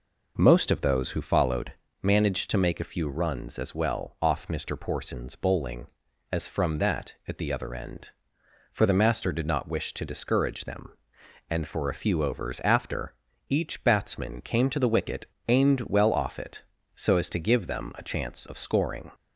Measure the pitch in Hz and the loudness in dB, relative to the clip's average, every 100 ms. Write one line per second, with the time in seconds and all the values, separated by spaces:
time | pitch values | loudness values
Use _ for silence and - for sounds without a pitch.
0 | _ _ _ - 90 175 - 85 73 65 | _ _ _ 4 8 8 4 2 2 2
1 | 65 78 - 78 65 64 55 - _ _ | 0 -4 0 2 2 0 -4 -14 _ _
2 | 95 104 104 95 - 101 92 85 85 92 | 2 4 4 0 0 2 2 0 -6 -2
3 | 76 69 85 64 57 - 67 78 78 53 | -2 0 -2 -2 -6 -4 -4 -2 -2 -2
4 | 50 _ 80 76 - 76 - 73 - 73 | -6 _ 0 0 -2 -4 -4 -6 -4 -4
5 | - 64 62 - 95 92 64 60 60 _ | -4 -6 -8 -2 0 2 -2 -8 -12 _
6 | _ _ _ 87 - - 85 78 101 62 | _ _ _ -4 -2 -2 0 0 0 -2
7 | - - - 82 76 65 60 60 55 55 | -8 -12 -10 -6 -4 -4 -6 -8 -10 -12
8 | - _ _ _ _ _ _ - 98 95 | -16 _ _ _ _ _ _ 0 4 6
9 | 110 113 92 80 76 73 - 78 - - | 4 2 0 -2 0 -2 -2 -4 -4 -6
10 | 80 - - 110 69 58 - - - - | -4 -2 0 0 0 -4 -8 -10 -14 -20
11 | _ _ - - _ 82 76 82 71 - | _ _ -20 -20 _ -2 -2 -2 -2 0
12 | 110 85 71 62 58 65 98 120 - 53 | 0 2 0 -2 -4 -2 2 0 0 -6
13 | - _ _ _ _ 143 165 - - 107 | -6 _ _ _ _ -2 -2 0 2 2
14 | - - 62 60 - 113 131 139 127 107 | 0 -4 -4 -8 -2 0 0 2 2 2
15 | - 65 - _ - 127 139 135 117 101 | 0 -8 -8 _ 0 4 4 2 2 4
16 | 107 - - - - - _ _ _ - | 4 2 -2 -6 -10 -10 _ _ _ -2
17 | - 90 85 87 85 120 85 58 57 - | 2 4 4 0 2 0 0 -6 -6 -8
18 | - 85 62 - - - - 107 78 55 | -6 -4 -2 -4 -4 -2 2 2 0 -4
19 | 76 - _ | -12 -18 _